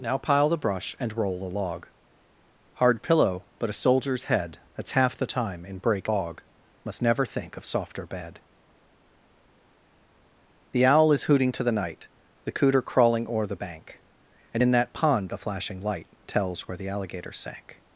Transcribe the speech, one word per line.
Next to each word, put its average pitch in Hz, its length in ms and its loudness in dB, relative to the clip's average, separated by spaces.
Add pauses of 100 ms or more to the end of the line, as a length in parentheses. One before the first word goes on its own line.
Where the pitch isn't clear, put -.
Now 127 160 -2
pile 143 320 2
the 165 80 2
brush 101 420 -4
and 113 160 -4
roll 98 240 -2
the 92 160 -6
log; 87 320 -4 (880)
Hard 123 280 2
pillow, 110 400 2 (160)
but 113 100 -2
a - 140 2
soldier's 131 400 4
head 87 340 -2 (180)
That's - 160 -4
half 131 240 4
the 127 120 -2
time 98 360 -4
in 95 140 -10
brake 101 320 0
bog 90 360 -2 (440)
Must - 160 -4
never 120 240 2
think 98 320 -8
of - 80 -10
softer 90 420 -4
bed. 90 320 -10 (2250)
The 123 140 4
owl 156 260 6
is 139 120 2
hooting 131 280 4
to 123 120 -4
the 113 140 0
night, 87 300 -8 (380)
The - 60 -6
cooter 135 320 2
crawling 117 440 2
o'er 110 180 -2
the 98 100 -6
bank, 85 460 -12 (500)
And 117 120 2
in 123 100 4
that 120 220 0
pond 113 380 0
the 95 60 -8
flashing 95 440 -6
light 101 260 -6 (200)
Tells 92 380 -4
where 92 120 -8
the 95 100 -8
alligator 95 460 -8
sank. - 480 -10 (140)